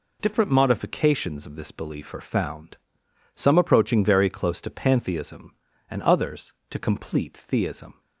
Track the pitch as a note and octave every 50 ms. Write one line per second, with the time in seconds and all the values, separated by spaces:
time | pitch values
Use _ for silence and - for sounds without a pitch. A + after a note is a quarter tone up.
0 | _ _ _ _ - G#3 - - G#3 - C#3 C3 C3+ B2+ A#2+ - - - - -
1 | - D3+ D3 - - F2 D2+ D2 D2 D2+ D2 D2+ D2+ - - - D#2+ D#2 D2+ D2+
2 | D2+ - - D#2 - - - G#2 F2 D2 D#2 D2+ D#2 - - _ _ _ _ _
3 | _ _ _ _ _ _ _ - - C#3 D3+ F3 E3+ - C3+ A#2 G#2+ - B2+ A2
4 | F#2+ G#2 G2 F#2+ G2 F#2 - - - F2 E2 - - G#2 - - - C3 C3 A#2+
5 | - - F2 D#2 D2 - - - - - _ _ _ _ _ _ _ _ F#2 G2
6 | - - F3+ D3+ G2+ D2 D2+ - - - _ _ _ _ - - - - G2+ -
7 | - - - C#3 E2+ - - - - - C3+ A#2 G2 D#2+ D2 - - D#2+ - _
8 | _ _ _ _